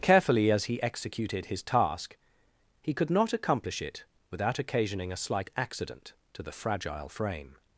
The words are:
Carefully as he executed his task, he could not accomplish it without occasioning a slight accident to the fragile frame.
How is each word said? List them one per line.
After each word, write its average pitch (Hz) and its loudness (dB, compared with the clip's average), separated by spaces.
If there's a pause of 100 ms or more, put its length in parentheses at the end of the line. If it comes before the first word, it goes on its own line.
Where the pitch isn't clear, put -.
Carefully 120 6
as 107 4
he 120 -2
executed 107 -4
his 95 -6
task, 90 0 (640)
he 151 -2
could 151 0
not 208 2
accomplish 135 -2
it - -10 (280)
without 101 -2
occasioning 101 -2
a 90 -6
slight 98 -4
accident - -6 (200)
to - -12
the - -10
fragile 76 -6
frame. 76 -6 (200)